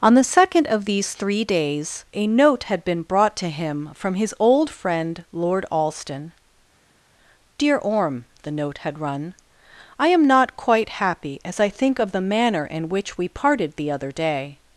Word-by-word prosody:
On 220 +2 +8
the 265 - +8
second 360 +2 +5
of 215 -4 -1
these 200 -1 -1
three 205 +2 -2
days 155 -6 -2
a 205 0 -1
note 260 +5 +5
had 190 -5 -3
been 175 -2 -2
brought 205 +5 +2
to 180 - -4
him 150 -2 -6
from 190 +3 -4
his 215 +2 -2
old 265 +8 +5
friend 165 -1 -4
Lord 175 +3 -1
Alston. 155 -1 -4 1.2
"Dear 290 -1 +3
Orme," 180 - -2 0.2
the 150 - -10
note 145 -1 -5
had 155 -1 -7
run, 150 +4 -6 0.6
"I 305 - +3
am 340 -4 +6
not 260 -1 +5
quite 225 -5 +1
happy 165 -8 -3
as 180 +4 -5
I 205 - +4
think 265 +6 0
of 220 -5 -1
the 190 -1 -3
manner 210 -8 +1
in 160 0 -7
which 195 +2 -4
we 180 0 -3
parted 280 - 0
the 150 -1 -4
other 135 -1 -6
day. 145 -2 -4
185 Hz, 180 wpm, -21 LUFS, 155-220 Hz, 1.2 s, On